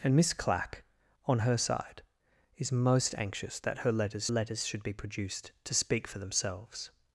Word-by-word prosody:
And 135 0 +5
Miss 165 +1 +7
Clack, - - -1 0.4
on 130 -4 +4
her 120 +2 +3
side, - - -1 0.6
is 135 0 -3
most 125 0 +4
anxious 100 -4 -4
that - - -3
her 120 - +3
letters 105 0 0
letters 110 -1 0
should 110 -2 -4
be 100 - -4
produced 105 -1 -7
to - - -6
speak 115 - +3
for 100 - -9
themselves." 100 +2 -2
110 Hz, 170 wpm, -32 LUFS, 105-125 Hz, 0.6 s, Miss